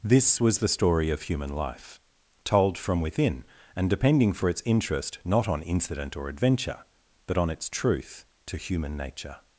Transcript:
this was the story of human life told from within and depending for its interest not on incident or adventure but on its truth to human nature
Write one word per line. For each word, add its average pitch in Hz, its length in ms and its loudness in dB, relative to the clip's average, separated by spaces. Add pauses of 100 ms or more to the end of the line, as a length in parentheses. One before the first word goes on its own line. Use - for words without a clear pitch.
this 123 380 4
was 113 200 2
the 107 100 2
story 82 400 2
of 73 140 -2
human 71 300 -4
life 71 460 -8 (460)
told 98 320 2
from 87 240 0
within 80 420 -2 (320)
and 92 140 0
depending 123 420 4
for 90 160 -2
its 85 160 -2
interest 110 640 -2
not 104 200 2
on 76 160 -2
incident 80 540 -4
or 71 140 -8
adventure 123 560 -2 (400)
but 90 120 -2
on 87 120 0
its - 180 -8
truth - 560 -4 (220)
to - 100 -10
human 78 400 -4
nature 71 440 -12 (180)